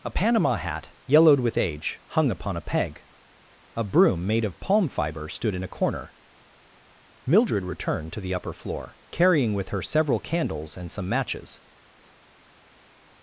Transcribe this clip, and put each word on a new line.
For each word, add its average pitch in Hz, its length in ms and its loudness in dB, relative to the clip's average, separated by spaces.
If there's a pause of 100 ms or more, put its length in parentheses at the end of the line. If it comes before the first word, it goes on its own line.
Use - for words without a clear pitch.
A 123 60 -6
panama 180 460 2
hat, 82 380 -6 (120)
yellowed 147 340 8
with 120 180 0
age, 82 500 -2
hung 151 240 2
upon 92 260 -4
a 85 100 -6
peg. 95 380 -4 (720)
A 117 80 -2
broom 104 420 4
made 110 180 2
of 101 160 -4
palm 202 280 2
fiber 78 420 -4
stood - 240 -2
in 90 80 -4
a 92 60 -4
corner. - 480 -4 (1120)
Mildred 147 360 2
returned 87 500 -4
to 104 80 -8
the 92 120 -4
upper 90 200 -4
floor, 78 440 -8 (140)
carrying 160 420 2
with 98 160 -2
her 95 140 -4
several 151 360 0
candles 87 560 -4
and 90 140 -6
some 92 180 -4
matches. - 540 -4 (1600)